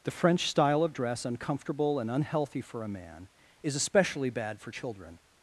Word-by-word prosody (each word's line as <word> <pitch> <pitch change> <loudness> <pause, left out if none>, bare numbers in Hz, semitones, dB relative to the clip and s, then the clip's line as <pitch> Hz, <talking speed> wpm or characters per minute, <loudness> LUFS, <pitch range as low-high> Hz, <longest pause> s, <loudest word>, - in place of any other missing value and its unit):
The - - -3
French 175 0 +4
style 150 0 +5
of 170 -2 +1
dress, 120 -2 -3
uncomfortable 145 +3 -1
and 115 - -4
unhealthy 145 +1 -1
for 120 0 -10
a 110 - -7
man, 90 -2 -12 0.3
is 150 -3 -2
especially 145 -3 +3
bad 110 -3 -5
for - - -13
children. 95 -9 -10
135 Hz, 175 wpm, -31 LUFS, 110-150 Hz, 0.3 s, style